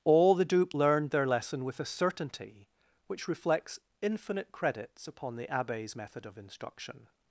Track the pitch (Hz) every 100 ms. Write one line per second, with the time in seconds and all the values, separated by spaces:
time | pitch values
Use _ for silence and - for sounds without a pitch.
0 | - 160 180 185 185 180 185 147 143 151
1 | 147 151 135 120 - 139 127 - 139 -
2 | 180 - 143 - 101 107 98 _ _ _
3 | _ 190 - 160 170 147 - - _ _
4 | 208 214 - 196 - - 160 113 110 -
5 | - - 131 117 120 135 123 113 110 113
6 | 104 123 107 101 101 - - - - -
7 | 110 _ _